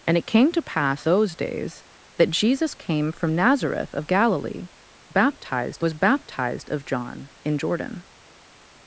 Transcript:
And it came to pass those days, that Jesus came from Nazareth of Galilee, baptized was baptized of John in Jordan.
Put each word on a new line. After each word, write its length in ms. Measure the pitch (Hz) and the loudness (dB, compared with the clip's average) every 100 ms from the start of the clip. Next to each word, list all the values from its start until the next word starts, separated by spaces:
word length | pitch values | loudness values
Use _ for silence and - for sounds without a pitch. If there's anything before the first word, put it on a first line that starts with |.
| - | 2
And 100 | 170 | 0
it 80 | |
came 260 | - 220 285 | 4 4 4
to 80 | 285 | 2
pass 460 | - 165 143 143 | -2 0 0 0
those 320 | 160 190 214 | 2 2 2
days, 500 | 165 - - - - - - - - | -2 -6 -4 -8 -10 -20 -20 -20 0
that 140 | 165 | 2
Jesus 440 | 160 220 269 320 | 4 2 2 -2
came 360 | - - 151 151 | -4 -2 0 0
from 240 | - 160 | -2 0
Nazareth 580 | 165 208 277 147 - - | 4 4 2 0 -4 -4
of 140 | - 151 | -6 0
Galilee, 640 | 185 233 165 - - 180 - - - - | 2 2 0 -4 -8 -12 -16 -20 -20 -2
baptized 760 | 190 247 - - 127 127 - | 2 2 0 -4 -4 -2 -2
was 120 | 165 | -2
baptized 760 | 156 196 285 - - 123 143 - | 2 2 2 -2 -4 -4 -4 -6
of 160 | 147 - | -6 -4
John 440 | 127 120 123 139 - | -6 -4 -10 -14 -8
in 140 | 151 147 | -2 -2
Jordan. 460 | 160 175 - 175 - - - - - - - - | -2 -4 -4 -10 -14 -20 -20 -20 -20 -20 -20 -20